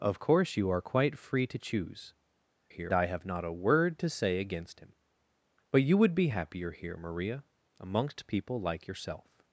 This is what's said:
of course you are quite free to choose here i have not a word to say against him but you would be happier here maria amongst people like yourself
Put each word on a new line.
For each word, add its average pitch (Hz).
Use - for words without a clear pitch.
of 101
course 170
you 98
are 90
quite 143
free 131
to 123
choose -
here 87
i 90
have 87
not 87
a 85
word 151
to 170
say 95
against 95
him -
but 135
you 156
would 208
be 175
happier 87
here 85
maria 87
amongst 107
people 110
like 82
yourself -